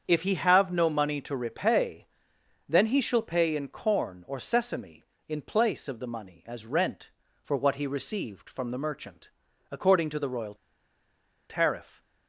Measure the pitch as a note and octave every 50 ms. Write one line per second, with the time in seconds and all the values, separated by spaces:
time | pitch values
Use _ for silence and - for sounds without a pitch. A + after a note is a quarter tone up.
0 | _ - F3 D#3+ - F#3+ G3 C#3+ - F3+ F3+ F#3+ G3 E3+ F3+ F3 E3+ E3 D3+ D3
1 | D3 D3 D3 C#3+ C3 - C#3+ B2+ A#2+ A2+ - - - G#3+ A#3+ G3+ B2 F#2+ D#2+ -
2 | - _ _ _ _ _ _ _ _ _ _ _ _ - D3 E3+ A3 G#3+ B3 C#4+
3 | - - B3+ A#3 A3+ - E3+ E3+ E3+ E3 D#3 D3 C#3+ C3+ - - - A3 G#3+ F3+
4 | B2 G2+ F#2 F2+ F2+ - C#3 B2+ - - - A#3+ A#3 - F3 C3 G#2 F2 - -
5 | _ _ _ _ _ - D#3 D3+ - - - G#3 A#3+ A3+ D3 - - - B2+ A2
6 | B2 A#2+ A#2 A2+ G#2 F#2+ F2 D#2 _ A2+ A#2+ G#2+ G#2+ A2 C3 E3 F#3 C#3+ G2 _
7 | - - _ _ _ _ _ _ _ - D3 B2 B2 C#3+ C3+ A#2 C#3+ C3+ C#3 C#3
8 | - - G#3+ G3+ D3+ A2+ G2 - - - - - B2+ A#2+ B2 B2+ D3 D#3 C#3+ -
9 | - G2+ F2+ _ - - _ _ _ _ _ _ _ _ C#3+ - - F#3 F#3+ E3+
10 | E3 D3+ D3 D3 D3 C3 B2+ A#2+ A2+ G#2 G#2 _ _ _ _ _ _ _ _ _
11 | _ _ _ _ _ _ _ _ _ _ - E3+ E3 D#3 A2+ F2 - - - -
12 | _ _ _ _ _